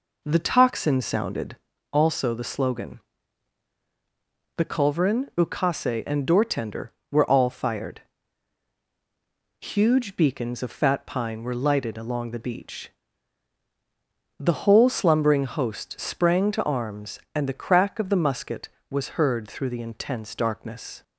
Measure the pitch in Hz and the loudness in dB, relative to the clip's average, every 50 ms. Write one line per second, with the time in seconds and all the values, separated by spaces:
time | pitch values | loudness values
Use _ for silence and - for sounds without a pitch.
0 | _ _ _ _ _ 147 151 170 - - - 247 254 247 - - - 156 135 131 | _ _ _ _ _ -2 -2 0 0 2 4 4 4 4 2 -2 0 0 0 0
1 | 123 - - 110 107 95 - - 78 - - _ _ _ _ _ _ _ - 147 | 0 -2 -2 -2 -2 -2 -4 -6 -6 -6 -10 _ _ _ _ _ _ _ 2 2
2 | 156 160 - - - 120 117 113 123 - - - 135 131 123 - 95 71 - 120 | 2 2 0 0 -2 -2 -2 -2 -6 -8 -2 0 0 0 0 -4 -6 -10 -10 -16
3 | _ _ _ _ _ _ _ _ _ _ _ _ _ _ _ _ _ _ _ _ | _ _ _ _ _ _ _ _ _ _ _ _ _ _ _ _ _ _ _ _
4 | _ _ _ _ _ _ _ _ _ _ _ - 160 - - - 143 147 143 165 | _ _ _ _ _ _ _ _ _ _ _ -4 -4 -2 0 2 2 2 2 2
5 | 180 196 214 240 277 - _ - 170 165 - - 185 180 165 - - 131 117 113 | 0 2 2 0 -2 -4 _ 0 0 0 0 -2 -2 -2 -2 -2 -4 -2 -2 -2
6 | - - 147 147 135 127 170 196 233 - - - 117 110 - 104 110 - _ _ | -4 -2 -2 -2 2 2 2 2 2 0 -2 -4 -4 -4 -6 -8 -10 -10 _ _
7 | _ _ - 151 - - 139 135 127 123 - - - 120 113 104 107 - - - | _ _ 2 2 4 4 4 4 4 2 0 -2 -2 -2 -2 -2 -6 -8 -10 -14
8 | _ _ _ _ _ _ _ _ _ _ _ _ _ _ _ _ _ _ _ _ | _ _ _ _ _ _ _ _ _ _ _ _ _ _ _ _ _ _ _ _
9 | _ _ _ _ _ _ _ _ _ _ _ _ - - - 202 208 226 247 262 | _ _ _ _ _ _ _ _ _ _ _ _ -16 -4 0 2 4 4 4 2
10 | 240 202 - - 160 139 - - 120 120 123 - 131 120 - - - 135 139 - | 0 -2 0 2 2 2 2 -2 -6 -6 -4 -6 -6 -8 -2 0 0 0 0 0
11 | _ - - 131 120 113 113 110 113 123 123 123 131 147 143 143 123 117 101 110 | _ -6 -4 -4 -4 -4 -6 -6 -6 -6 -4 -2 0 0 0 0 0 -4 -6 -6
12 | 113 117 123 120 120 117 113 117 - 127 113 - - - - - - - _ _ | -6 -4 -4 -4 -4 -4 -8 -6 -6 -6 -8 -8 -10 -12 -14 -14 -14 -16 _ _
13 | _ _ _ _ _ _ _ _ _ _ _ _ _ _ _ _ _ _ _ _ | _ _ _ _ _ _ _ _ _ _ _ _ _ _ _ _ _ _ _ _
14 | _ _ _ _ _ _ _ _ 143 165 160 - - 202 202 220 240 254 - - | _ _ _ _ _ _ _ _ 0 0 0 2 4 6 8 8 8 6 2 2
15 | - 175 156 156 147 151 147 143 139 127 - 160 131 113 107 - - _ - - | 2 4 4 4 4 4 4 4 0 -2 -2 -2 -2 -2 -2 -8 -14 _ -14 -12
16 | - - - _ 175 170 175 185 196 208 202 - - - 143 123 117 107 101 104 | -10 -12 -2 _ 2 2 4 2 2 0 0 0 -2 -2 -2 -2 -2 -4 -6 -10
17 | 104 107 - - _ _ _ 151 143 131 131 - - - 185 175 196 202 _ - | -12 -12 -14 -16 _ _ _ -2 -2 -2 -4 -8 0 4 4 4 4 2 _ -6
18 | 202 185 202 180 160 143 127 - - - 117 110 - - _ _ _ _ 135 139 | -2 0 0 2 2 0 -2 -4 -6 -8 -8 -8 -8 -18 _ _ _ _ -4 -4
19 | 131 - - - 156 135 123 117 107 - - - 143 127 123 117 117 117 113 _ | -4 -4 -2 0 0 2 0 -2 -4 -8 -8 -6 -4 -4 -4 -6 -6 -8 -10 _
20 | - - 135 113 107 - - - 120 113 107 _ - 113 110 110 - - - - | -6 -6 -6 -6 -6 -10 -4 -2 0 0 0 _ -8 -12 -12 -10 -14 -16 -16 -18
21 | _ _ _ | _ _ _